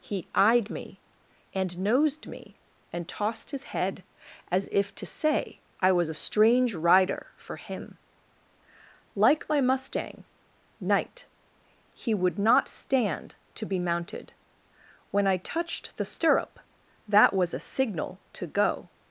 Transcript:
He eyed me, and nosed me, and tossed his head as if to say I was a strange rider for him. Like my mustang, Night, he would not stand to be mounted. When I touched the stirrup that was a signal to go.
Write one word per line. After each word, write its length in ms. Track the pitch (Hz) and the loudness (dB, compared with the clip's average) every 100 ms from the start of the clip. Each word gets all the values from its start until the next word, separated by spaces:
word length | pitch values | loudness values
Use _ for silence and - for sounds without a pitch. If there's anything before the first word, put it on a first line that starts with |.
He 280 | - 196 - | -4 -6 -2
eyed 340 | 190 208 240 202 | 2 4 2 0
me, 320 | 151 - - _ _ _ _ _ | -8 -8 -16 _ _ _ _ _
and 260 | 190 190 175 | -2 -2 -2
nosed 480 | 196 254 302 - - | 2 2 2 0 -10
me, 320 | - - - _ _ _ | -10 -12 -20 _ _ _
and 160 | 175 170 | -8 -8
tossed 440 | - 214 220 - | -2 -4 -2 -6
his 140 | 269 | -8
head 380 | - 170 185 175 - _ - - _ | -6 -2 -2 -4 -16 _ -20 -20 _
as 180 | 190 190 | -2 0
if 220 | 196 196 | -2 -2
to 100 | - | -6
say 560 | - - 302 240 - - _ _ | -8 -2 0 0 -4 -14 _ _
I 140 | 185 | 2
was 160 | 180 160 | 4 2
a 40 | |
strange 640 | 156 - 214 220 247 247 | -2 -2 4 4 4 2
rider 520 | 185 170 185 185 - - - | 0 4 4 4 -4 -8 -20
for 180 | - | -12
him. 440 | - - 185 190 165 _ _ _ _ _ _ _ - - - _ | -10 -8 -10 -10 -14 _ _ _ _ _ _ _ -20 -20 -20 _
Like 320 | - 220 302 - | 2 4 2 0
my 140 | 294 | 0
mustang, 640 | 254 262 - 170 - - - _ _ _ _ _ | 2 0 -2 -4 -6 -12 -20 _ _ _ _ _
Night, 480 | 175 196 - - - _ _ _ _ _ _ | 0 0 -2 -14 -20 _ _ _ _ _ _
he 200 | - - | -6 -2
would 240 | 208 180 170 | 2 0 2
not 280 | 208 262 262 | 4 2 2
stand 680 | - - 262 208 127 - - _ | -10 0 2 2 -4 -8 -18 _
to 120 | - 170 | -10 -4
be 120 | 185 | -2
mounted. 540 | 175 170 170 - - _ _ _ _ _ - - _ | 0 -2 -4 -10 -10 _ _ _ _ _ -20 -20 _
When 160 | 202 196 | 0 2
I 100 | 185 | 0
touched 580 | - 320 339 - - - | -2 -4 -2 -6 -8 -6
the 80 | |
stirrup 540 | 202 - 330 202 - - _ _ _ _ - | -6 0 2 2 0 -14 _ _ _ _ 2
that 260 | 202 240 | 4 4
was 200 | 190 175 | 4 0
a 60 | 147 | -2
signal 640 | - - 262 175 - - _ | -4 0 0 0 -4 -8 _
to 140 | - 226 | -10 -4
go. 440 | 202 202 - 180 _ _ | 2 2 0 -10 _ _